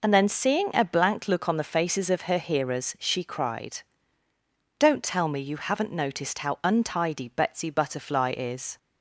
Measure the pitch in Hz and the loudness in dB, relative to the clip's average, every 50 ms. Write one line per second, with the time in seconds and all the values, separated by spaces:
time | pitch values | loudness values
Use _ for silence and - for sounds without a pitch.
0 | - 214 208 196 196 202 - - - 262 277 339 403 403 - - 214 170 - 170 | 4 6 6 6 6 4 0 0 2 2 2 2 0 2 2 2 2 4 4 4
1 | 175 196 214 - - - 185 170 - - 160 160 147 - - 165 170 175 - 196 | 4 4 2 -2 0 0 0 0 2 0 0 0 -2 0 0 0 0 2 -2 -2
2 | 185 180 185 170 - - 180 175 151 - 160 139 135 127 127 127 127 - - _ | 0 0 0 0 0 -2 -2 -2 0 0 0 0 0 0 -2 -4 -4 -6 -10 _
3 | - - - 185 170 - - - 139 120 113 - - - - - - _ _ _ | -4 -2 -2 -2 -4 -6 -4 -2 -2 -2 -2 -6 -10 -10 -12 -14 -14 _ _ _
4 | _ _ _ _ _ _ _ _ _ _ _ _ _ _ _ _ 294 302 285 - | _ _ _ _ _ _ _ _ _ _ _ _ _ _ _ _ 4 4 4 4
5 | - - - 185 170 156 143 139 139 139 151 147 - - 202 - 214 - - 170 | -2 -2 0 0 0 0 0 -4 -4 -6 -8 -8 -2 -4 -2 -2 -2 -4 -2 -2
6 | 147 139 131 - 139 - - - - 143 - - - 180 208 233 220 - - 175 | -2 -2 -4 -6 -8 -8 -6 -4 -4 -4 -4 0 0 2 2 2 2 0 0 0
7 | 170 165 147 - 127 117 _ - 151 - _ - - 160 143 156 147 - - 147 | -2 0 -2 -4 -8 -6 _ 0 0 0 _ -6 -8 -2 0 0 0 0 -4 -10
8 | - - 147 135 127 127 - - 127 120 123 127 - - - _ _ _ _ _ | -6 0 0 2 2 2 0 -2 -4 -6 -6 -6 -10 -12 -14 _ _ _ _ _